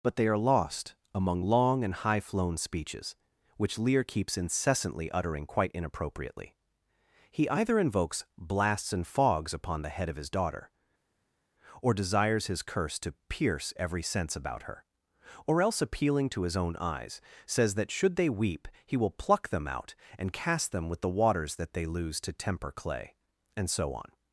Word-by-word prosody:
But 125 - +1
they 115 - +4
are 105 -1 +4
lost 105 - +2 0.2
among 90 -3 +1
long 125 +6 +5
and 95 -4 -1
high 105 +5 +1
flown 90 -5 -2
speeches, 80 -1 -5 0.4
which 105 +1 -1
Lear 130 +3 +4
keeps 100 -4 -2
incessantly 85 -2 +1
uttering 80 -5 -2
quite - - +1
inappropriately. 85 -2 -7 0.8
He 150 -1 +2
either 225 0 +3
invokes 105 - +1
"blasts 100 +4 +1
and 85 -1 -1
fogs" 85 - +3
upon 80 -6 -5
the 75 - -6
head 90 +1 -4
of 80 - -5
his 75 -2 -8
daughter, - - -2 1.1
or 125 -2 +5
desires 105 +1 +3
his 95 -6 -2
curse - - -3
to - - -6
"pierce - - -1
every 90 -1 -3
sense 85 -2 -1
about - - -6
her," - - -12 0.6
or 155 +3 +5
else 215 +4 +3
appealing 145 -2 +2
to 100 - -3
his 90 +1 -1
own 85 -3 0
eyes, 80 -7 -5 0.3
says 110 -5 +3
that 105 0 -1
should 190 -2 +2
they 175 -4 +4
weep, 105 - -2 0.2
he - - -1
will 110 -5 +3
pluck 205 +1 +2
them 75 -6 -2
out 65 - -6 0.2
and 95 0 -4
"cast 170 - +1
them 85 -5 -3
with 85 0 -6
the 90 0 -1
waters 100 -9 +3
that 85 -1 -7
they 85 -2 -2
lose 80 -1 -3
to - - -5
temper - - -4
clay." - - -7 0.4
And 100 -4 -2
so 70 -4 0
on. - - -11
95 Hz, 175 wpm, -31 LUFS, 85-115 Hz, 1.1 s, long